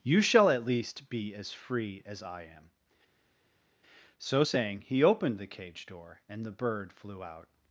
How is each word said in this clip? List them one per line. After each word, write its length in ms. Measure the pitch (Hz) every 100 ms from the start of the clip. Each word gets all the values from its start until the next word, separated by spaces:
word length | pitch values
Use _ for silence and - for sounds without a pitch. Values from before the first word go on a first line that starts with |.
You 180 | 120 180
shall 280 | 208 233 196
at 160 | 127
least 440 | 117 120 117 - 139
be 240 | 120 104
as 160 | 101 98
free 500 | - - 120 107 95 98
as 160 | 104
I 240 | 95 90 80
am.' 240 | 80 80 _ _ _ _ _ _ _ _ _ _ _ _ - - _
So 280 | - 135
saying, 420 | 151 131 107 101
he 180 | - 131
opened 360 | 160 220 156 101
the 80 | 98
cage 400 | - 90 82 -
door 340 | 87 85 80 _
and 160 | 107
the 60 | 110
bird 420 | 101 123 107 92
flew 300 | - 101 95
out. 260 | 90 80 85 _ _